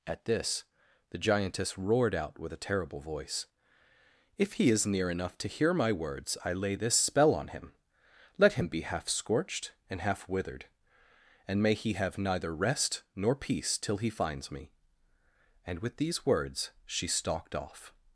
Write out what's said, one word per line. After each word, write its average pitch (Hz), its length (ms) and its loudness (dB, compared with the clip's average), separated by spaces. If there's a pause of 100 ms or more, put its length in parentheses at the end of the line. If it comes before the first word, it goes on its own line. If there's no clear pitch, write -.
At - 180 -6
this - 400 -2 (460)
the - 60 -8
giantess 98 600 0
roared 107 380 2
out 76 240 -4
with 80 140 -6
a - 140 -10
terrible 78 340 -2
voice: 73 460 -6 (880)
"If - 180 0
he 151 180 6
is 107 160 4
near 92 240 2
enough 87 280 -4
to - 80 -6
hear 160 280 2
my 117 160 2
words, 76 520 -4
I 90 100 -2
lay 98 200 0
this 107 220 0
spell 143 400 6
on 71 140 -6
him: - 260 -12 (640)
Let 196 140 8
him 92 140 -2
be 80 140 -2
half - 260 -4
scorched - 680 -2 (180)
and 92 100 -6
half 98 260 -2
withered; 90 380 -4 (840)
and 98 140 2
may 107 140 6
he 107 180 -4
have 95 240 -2
neither 90 380 -2
rest 104 480 0 (120)
nor 107 200 2
peace - 420 -2
till 101 200 -2
he 113 120 0
finds 76 400 -4
me." 69 220 -10 (960)
And 90 160 -6
with 123 140 -4
these 160 280 -2
words 73 460 2 (160)
she - 180 -2
stalked - 480 -2
off. - 400 -8 (220)